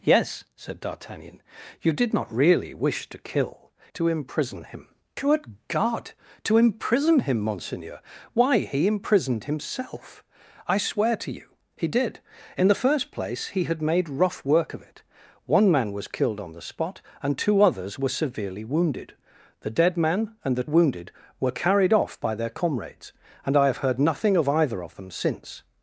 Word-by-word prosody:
"Yes," - - +3
said - - -11
D'Artagnan, - - -10 0.4
"you 165 - +3
did 240 +8 +1
not 110 - -2
really 145 +10 +4
wish - - -2
to - - -13
kill; - - -4 0.2
to 170 -3 0
imprison 155 -5 -3
him." - - -15 0.3
"Good 290 - 0
God! 230 +2 -1 0.3
To 220 +1 +5
imprison 240 - +4
him, 130 - -1
monseigneur? 105 -3 -6 0.3
Why, 245 +2 +5
he 150 -3 0
imprisoned 195 - +1
himself, 155 - -6 0.5
I - - +3
swear 215 +2 +1
to - - -6
you - - -14 0.2
he - - -2
did. - - -1 0.4
In 185 - +5
the 205 - +3
first 275 +1 +2
place - - -5
he 185 - +2
had 165 -1 -3
made 165 +1 +1
rough 175 +6 0
work 160 +4 +2
of - - -9
it; - - -25 0.4
one 205 -4 +5
man 120 -9 +1
was 100 - -6
killed 105 - -1
on 95 -5 -9
the 85 - -15
spot, - - -6 0.2
and 140 +1 -1
two 205 -1 +3
others 100 - +2
were 135 -1 -1
severely 110 - -4
wounded. 155 +2 -1 0.5
The 105 - -4
dead 170 +9 +3
man 195 +7 0
and 130 - +1
the 125 +2 -3
wounded 150 - +2 0.3
were 125 -1 -2
carried 195 +2 +4
off 215 - +1
by 110 - -1
their 115 +1 -3
comrades, 140 - -4 0.3
and 135 +1 +2
I 140 -1 +6
have 135 +1 -1
heard 130 0 0
nothing 165 +7 +3
of 160 -5 +2
either 140 - +1
of 85 - -12
them 95 -1 -13
since. - - -4
160 Hz, 175 wpm, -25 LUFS, 125-205 Hz, 0.5 s, I